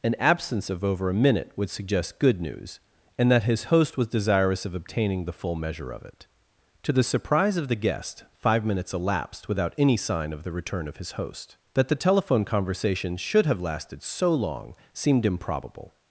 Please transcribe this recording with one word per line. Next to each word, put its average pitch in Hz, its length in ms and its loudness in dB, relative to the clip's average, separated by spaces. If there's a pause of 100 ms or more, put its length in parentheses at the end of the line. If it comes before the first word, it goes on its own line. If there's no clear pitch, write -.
An 117 120 2
absence 131 560 0
of 90 120 -2
over 95 280 0
a 95 80 2
minute 120 360 2
would 101 140 -2
suggest 95 500 -4
good 117 220 4
news, 64 380 -8 (400)
and 123 100 4
that 120 140 6
his 113 220 0
host 165 320 4
was 120 100 0
desirous 98 580 2
of 90 80 -6
obtaining 92 520 -2
the 85 80 -4
full 85 220 -4
measure 78 360 -6
of 55 100 -12
it. - 240 -20 (580)
To 143 100 0
the 127 100 4
surprise 170 540 0
of 151 100 -2
the 120 80 0
guest, 101 480 -4 (100)
five 110 320 0
minutes 95 300 -2
elapsed 90 520 -4
without 95 300 -2
any 139 200 4
sign 80 360 -2
of 76 80 -8
the 85 100 -6
return 85 360 -4
of 73 100 -10
his - 140 -10
host. - 460 -8 (180)
That 131 120 4
the 156 80 2
telephone 180 480 2
conversation 95 720 0
should 208 300 2
have 117 160 0
lasted 76 400 -6
so - 320 0
long 73 420 -4 (180)
seemed 131 320 2
improbable. 85 680 -4 (180)